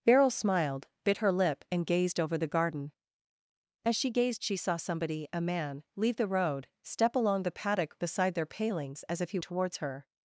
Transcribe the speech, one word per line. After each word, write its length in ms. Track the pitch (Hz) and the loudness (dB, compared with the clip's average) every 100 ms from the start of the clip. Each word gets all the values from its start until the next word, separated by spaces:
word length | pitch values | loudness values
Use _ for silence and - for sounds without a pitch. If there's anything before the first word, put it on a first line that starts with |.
Beryl 280 | - 262 269 | 6 6 6
smiled, 560 | - 208 185 147 139 - _ | 2 0 2 0 -4 -10 _
bit 140 | - - | 0 2
her 140 | 214 | 2
lip, 320 | 185 180 143 - | 4 2 0 -4
and 140 | 175 | -2
gazed 340 | 170 175 180 - | 2 2 2 0
over 160 | 156 | -2
the 120 | 160 156 | -2 0
garden. 440 | 165 165 147 143 _ _ _ _ _ _ _ _ _ | 0 0 -2 -8 _ _ _ _ _ _ _ _ _
As 100 | 226 | -2
she 140 | 226 262 | 0 0
gazed, 320 | 240 247 226 | 2 0 -2
she 160 | - 190 | -4 -2
saw 200 | - 170 | -2 -2
somebody, 500 | - 165 160 156 156 | -2 -4 -2 -4 -6
a 100 | 175 | -4
man, 420 | 170 175 147 139 - | -2 -2 -4 -8 -12
leave 200 | - 226 | -2 -2
the 120 | 233 208 | 0 0
road, 420 | 190 175 139 - _ | 2 0 -2 -8 _
step 320 | - - 226 | -14 0 2
along 280 | 262 220 196 | 4 2 2
the 80 | 180 | -2
paddock 480 | - 202 208 160 - | -4 -2 0 -2 -4
beside 340 | 170 - 185 | -6 0 0
their 140 | 170 156 | 0 -4
palings 560 | - 220 185 139 139 | -4 -2 -2 -6 -10
as 180 | - 170 | -8 -4
if 80 | 175 | -2
he 100 | 185 | -4
towards 360 | - 175 185 - | -4 -2 -2 -2
her. 280 | 147 135 - _ | -6 -6 -14 _